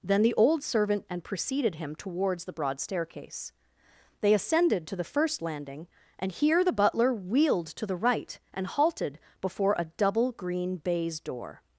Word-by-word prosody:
Then 200 +1 +3
the 230 +1 +5
old 285 +7 +5
servant 210 -7 +1
and 175 -2 -5
preceded 225 - -1
him 155 -2 -7
towards 185 -1 -3
the 185 - -9
broad 140 -5 -3
staircase. 170 -4 -5 0.7
They 210 0 +6
ascended 320 - +3
to 195 - -6
the 175 - -2
first 305 - 0
landing, 150 0 -7 0.3
and 190 +1 -3
here 315 - +4
the 365 - +3
butler 230 +4 +3
wheeled 205 - +2
to 215 - -6
the 190 -2 -2
right 240 +5 0 0.2
and 190 0 -3
halted 285 - 0 0.2
before 195 +2 +1
a 170 - -1
double 215 +8 +1
green 180 -3 -3
baize 165 -1 -2
door. 125 -6 -9
195 Hz, 170 wpm, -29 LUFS, 170-235 Hz, 0.7 s, They